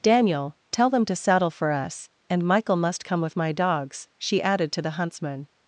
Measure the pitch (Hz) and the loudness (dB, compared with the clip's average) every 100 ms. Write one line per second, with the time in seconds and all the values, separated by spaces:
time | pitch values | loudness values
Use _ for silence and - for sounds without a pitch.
0 | 214 240 214 147 139 - _ - 254 254 | 4 4 4 0 -4 -10 _ 0 2 2
1 | 214 180 - 185 175 - 156 147 170 - | 0 0 2 4 2 0 -2 0 -4 -10
2 | - _ _ 180 175 196 - 180 170 180 | -18 _ _ -2 2 2 2 0 0 -2
3 | - 175 160 170 160 156 180 156 135 - | -4 -2 -2 -2 -2 0 0 0 -4 -12
4 | - _ - 190 190 196 156 - 156 156 | -20 _ -2 0 0 0 0 -2 -6 -4
5 | 170 - 151 135 143 _ | -6 -4 -8 -8 -12 _